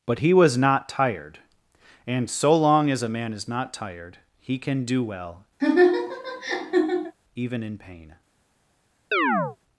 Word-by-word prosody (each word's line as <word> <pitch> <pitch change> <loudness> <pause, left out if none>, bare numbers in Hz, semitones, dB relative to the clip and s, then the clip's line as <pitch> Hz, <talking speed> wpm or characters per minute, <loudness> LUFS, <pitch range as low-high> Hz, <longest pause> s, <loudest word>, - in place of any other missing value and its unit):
But 120 -1 -2
he 165 +5 +4
was 165 -8 +6
not 135 +1 +2
tired, 110 - -3 0.7
and 120 -2 -3
so 150 +3 +3
long 150 -2 +4
as 130 -3 -1
a 120 - -3
man 115 0 -6
is 105 -1 -10
not 120 +2 -6
tired, 90 -4 -12 0.2
he 130 +1 -5
can 135 0 -4
do 125 +1 -1
well, 90 -4 -11 1.9
even 125 -1 -6
in 105 -1 -10
pain. 85 -5 -21
120 Hz, 130 wpm, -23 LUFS, 100-135 Hz, 1.9 s, was